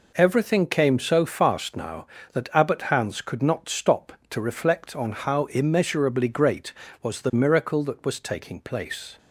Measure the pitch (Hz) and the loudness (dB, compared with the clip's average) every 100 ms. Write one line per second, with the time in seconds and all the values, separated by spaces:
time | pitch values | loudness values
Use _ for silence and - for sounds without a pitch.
0 | _ - 180 233 214 208 170 - 147 127 | _ 2 4 4 0 0 2 4 4 4
1 | - 165 160 - 160 87 - 85 80 80 | 2 2 2 2 2 2 -6 -8 -10 -10
2 | - - - 131 - 160 156 170 - 139 | -14 -20 -8 -8 0 2 2 0 0 0
3 | 107 98 - 113 143 165 - - - 120 | 0 -6 -8 -2 0 0 -4 0 2 2
4 | - - _ - 113 - 165 165 - 151 | -2 -20 _ -6 -6 -2 0 0 -4 -6
5 | 117 107 - 143 147 123 147 165 175 156 | -6 -4 -2 -2 -2 -2 2 2 0 0
6 | 139 123 123 113 147 92 - - - - | 0 0 -2 2 2 2 -10 -18 -20 -8
7 | 117 - 131 117 139 160 - 151 143 - | -8 -4 -2 2 4 2 2 -4 -4 -6
8 | 139 - - 87 - 92 - 120 90 - | -6 -6 -8 -8 -8 -14 -8 -8 -6 -10
9 | - - _ | -12 -20 _